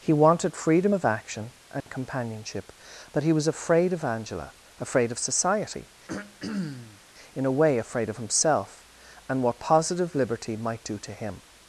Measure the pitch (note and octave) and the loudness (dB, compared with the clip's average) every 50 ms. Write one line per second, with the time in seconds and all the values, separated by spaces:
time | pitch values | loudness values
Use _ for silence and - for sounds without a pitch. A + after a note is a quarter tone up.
0 | - - D#3 D3 D3+ D#3 E3+ E3+ - E3+ - - - D#3+ D#3+ F3 F3+ G#3 G3+ F#3 | 2 2 4 8 8 6 6 6 0 -4 -4 -2 2 4 4 6 6 4 2 4
1 | D#3 A#2+ G#2+ A2+ - - - A2 G#2+ B2 - - - - - C#3+ - - - C3+ | 2 2 0 0 -4 -10 -10 -10 -10 -10 -14 -20 -20 -10 -10 -10 -10 -8 -10 -8
2 | C3 - - C3+ A#2+ A2+ A2 A2 G#2+ - - G2+ - - - - - - - - | -8 -6 -6 -6 -6 -6 -8 -10 -12 -8 -8 -10 -10 -10 -20 -20 -20 -20 -20 -20
3 | - - - D3+ C#3+ D#3+ D#3+ D#3 D3 D#3+ C#3+ - - - E3+ E3 F3+ F#3 F3+ E3 | -20 -4 -4 0 2 4 2 4 2 0 -2 -2 0 2 4 4 4 2 0 -2
4 | D#3 C3 A2+ A2+ A2 - G#2 E2+ C#2 - - - - - - - B2+ - - C3+ | -2 -4 -4 -4 -6 -8 -8 -8 -8 -10 -16 -20 -20 -20 -12 -12 -10 0 2 2
5 | A#2+ A#2 A#2+ - - - - - - F3+ G3+ G#3+ E3+ - - - - - - - | 2 2 -2 -4 -4 -2 -2 0 0 0 0 0 -2 -6 -10 -12 -14 -14 -20 -20
6 | - - - G3+ G#3 G#3 - - G3 G3+ G#3+ G3 F3 D3+ C3+ B2+ A#2 A2 G#2 G2 | -12 -10 -10 -10 -10 -12 -14 -12 -10 -6 -4 -4 -4 -6 -8 -12 -14 -18 -20 -20
7 | - - - - - - - C3+ C3 C3+ C3 C#3 D#3+ D#3 C3+ A2+ G#2+ - - B2+ | -20 -20 -20 -20 -20 -12 -6 -2 0 0 4 4 4 4 4 2 -2 -2 -2 -2
8 | A2+ G#2 G#2 - A#2 G#2 - - - D#3+ C#3+ G#2+ G2 - - - - - - - | -2 -2 -4 -8 -6 -2 0 2 4 4 4 2 0 -4 -12 -20 -20 -20 -20 -20
9 | - - - - - - C3 C3 B2 A#2+ A#2 - - - D#3+ D#3+ D#3+ - F3+ F3 | -20 -20 -20 -18 -6 -4 -2 0 0 0 0 -2 0 2 4 4 4 2 -2 -2
10 | F3+ E3 - C#3+ B2+ G#2 A#2+ - - - A2 G#2+ A#2 A2+ A#2 A2+ - - G#2+ G#2 | -2 -2 0 -2 0 0 -2 -6 -4 -8 -6 -6 -4 -6 -6 -8 -8 -8 -8 -8
11 | - - G2+ - A#2 G#2 F2+ - - - - - - | -8 -12 -12 -10 -8 -10 -10 -12 -18 -20 -20 -20 -20